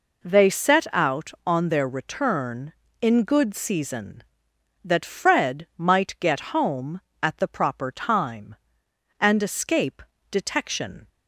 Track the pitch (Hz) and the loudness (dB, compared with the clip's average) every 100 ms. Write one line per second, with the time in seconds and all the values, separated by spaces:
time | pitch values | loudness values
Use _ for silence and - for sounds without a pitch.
0 | _ _ 180 202 196 - - 302 - - | _ _ 4 6 6 4 4 4 2 0
1 | 147 135 - - - 170 170 156 135 131 | 0 0 -8 -8 0 0 2 0 0 -4
2 | - - 277 165 123 117 143 _ _ _ | -10 -4 -2 0 -4 -8 -12 _ _ _
3 | 226 240 202 294 240 - - 175 139 120 | 2 2 4 2 2 -4 -4 -4 -4 -8
4 | 101 117 _ _ _ _ _ _ 175 170 | -10 -16 _ _ _ _ _ _ -2 -2
5 | - - 359 339 139 143 170 - 175 185 | -2 0 4 4 2 -4 -14 -4 2 2
6 | 196 - 170 139 - 320 240 135 135 180 | 0 -2 0 0 -2 -2 0 -2 -6 -10
7 | _ _ 156 - 185 - 156 - 131 - | _ _ -4 -2 -6 -2 -2 -2 -8 -6
8 | - 214 143 113 104 107 _ _ _ _ | -2 0 0 -8 -16 -20 _ _ _ _
9 | _ _ 208 214 202 - - 330 143 - | _ _ 2 2 0 -6 -2 0 -2 -6
10 | - _ _ 196 - 294 - - 104 87 | -20 _ _ -6 -2 -6 -4 -8 -8 -10
11 | - _ | -20 _